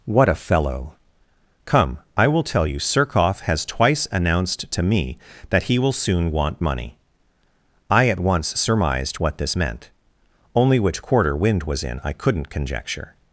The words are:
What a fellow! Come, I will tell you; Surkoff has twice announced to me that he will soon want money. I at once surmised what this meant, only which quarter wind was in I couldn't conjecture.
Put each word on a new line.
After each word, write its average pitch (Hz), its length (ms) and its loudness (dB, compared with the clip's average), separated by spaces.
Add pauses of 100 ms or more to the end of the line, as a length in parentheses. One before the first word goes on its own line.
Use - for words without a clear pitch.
What 113 240 4
a 78 60 2
fellow! 71 600 -2 (680)
Come, 82 340 2 (180)
I 110 100 4
will 156 140 2
tell 87 240 0
you; 69 140 -2
Surkoff 98 640 0
has 80 240 -2
twice 139 440 0
announced 87 640 -2
to 90 100 -4
me 90 360 0 (320)
that 95 140 2
he 123 140 0
will 131 140 0
soon 85 400 0
want 73 300 -2
money. 62 340 -4 (920)
I 120 180 4
at 92 120 0
once 90 380 0
surmised 73 600 0
what 76 240 -2
this 73 180 -4
meant, 69 360 -4 (680)
only 131 240 4
which 95 220 0
quarter 85 340 2
wind 95 260 2
was 73 220 -4
in 64 180 -6
I 73 100 -4
couldn't 85 380 -2
conjecture. - 640 -8 (180)